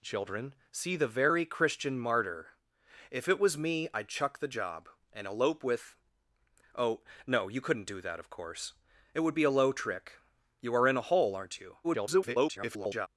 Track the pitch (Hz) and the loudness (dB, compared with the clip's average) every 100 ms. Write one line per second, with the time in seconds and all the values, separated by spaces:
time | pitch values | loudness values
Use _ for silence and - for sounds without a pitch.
0 | - 107 101 101 135 - _ - 175 180 | -4 -4 -4 -6 -6 -12 _ -8 -4 0
1 | 135 117 143 170 160 - 160 - 143 127 | 0 2 2 2 -2 2 2 2 -4 -2
2 | 117 117 95 82 - _ _ _ _ - | 2 2 0 -6 -14 _ _ _ _ -20
3 | - 135 170 190 202 147 160 160 160 110 | -8 -4 0 4 4 2 -2 -2 -4 -6
4 | 104 - 139 - 143 117 92 82 - _ | -8 -2 -4 -2 -6 -4 -6 -6 -16 _
5 | _ 107 101 107 135 165 131 120 - _ | _ -12 -8 2 2 2 -2 -2 -4 _
6 | _ _ _ _ _ _ _ - 120 117 | _ _ _ _ _ _ _ -2 -2 -2
7 | - - - 123 95 123 135 127 95 98 | -8 -16 -2 0 0 -6 -2 -2 -2 -8
8 | 90 82 - - 82 82 - _ _ _ | -8 -8 -12 -12 -12 -10 -12 _ _ _
9 | _ 165 160 156 151 135 135 131 113 92 | _ 0 0 4 4 6 4 2 -4 -6
10 | - - _ _ _ _ 120 120 127 131 | -10 -20 _ _ _ _ 0 4 4 4
11 | - 180 117 95 95 - 92 - 165 156 | 2 4 4 0 -10 -12 -14 -6 -2 0
12 | 104 185 190 123 151 - 113 110 98 107 | 4 2 4 2 2 0 -6 -4 -4 -4
13 | 95 | -4